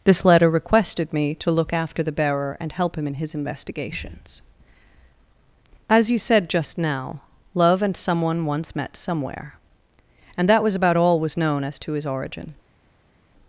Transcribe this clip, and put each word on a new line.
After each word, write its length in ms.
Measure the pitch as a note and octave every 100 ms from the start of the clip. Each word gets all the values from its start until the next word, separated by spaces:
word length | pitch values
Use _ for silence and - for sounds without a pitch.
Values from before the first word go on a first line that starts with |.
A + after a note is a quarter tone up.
This 220 | - F#3
letter 240 | F#3 E3+ E3
requested 640 | D#3+ - A3 G3 - D#3+
me 220 | D3+ D3
to 160 | D#3+ -
look 220 | E3 D#3+
after 280 | E3 E3 -
the 100 | D#3
bearer 460 | D3 D3 C#3+ C#3 -
and 120 | D#3+
help 260 | - F3 E3
him 100 | D3
in 80 |
his 200 | C#3 D#3
investigations. 1040 | D3 C#3 C3 - - A#2+ - - - - - - _ _ _ _ _ _ _ _ _ _ _ _ - -
As 200 | A3 A3
you 80 | A#3
said 320 | - A3 E3+
just 280 | F3 D3+ -
now, 440 | D#3+ C3+ C3 D3 _ _ _
Love 280 | F3 E3+ F#3
and 160 | G3+ F3+
someone 480 | - E3+ E3 E3
once 300 | D#3 D3 E3
met 200 | - C3
somewhere, 600 | - - E3 C3 - C#3+ - _ _ _ _ _ _ _ -
and 100 | F3+
that 160 | A3
was 100 | A3
about 220 | F#3+ F3+
all 240 | E3+ F3 E3+
was 160 | D#3
known 300 | - D#3+ C#3+
as 120 | C#3 -
to 120 | -
his 140 | D3+
origin. 480 | D3 C3 D3 - D#3+ D3 _ _ _ _ _ _ _ _